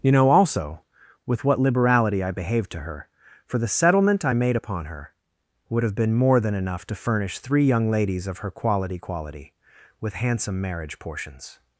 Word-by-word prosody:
You 135 - +4
know, 135 0 +6
also, 85 - +3 0.5
with 125 -2 -2
what 140 -1 +3
liberality 125 -6 +3
I 95 - -3
behaved 95 +3 -3
to 85 - -8
her, 75 -1 -11 0.4
for 125 - -3
the 115 0 -2
settlement 195 - +4
I 130 -3 +2
made 125 0 +1
upon 95 -8 -5
her 75 -2 -13 0.6
would 115 0 0
have 105 -3 -2
been 110 -1 +1
more 130 +2 +5
than 110 -3 -1
enough 95 -2 -5
to 110 - -5
furnish 105 -4 -3
three 145 +2 +1
young 115 -5 +3
ladies 100 -4 -1
of 95 +1 -7
her 100 - -6
quality 95 -3 -2
quality 75 -5 -10 0.5
with 110 -2 -6
handsome 115 -5 -2
marriage 85 -5 -7
portions. 65 -3 -11
110 Hz, 185 wpm, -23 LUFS, 90-125 Hz, 0.6 s, know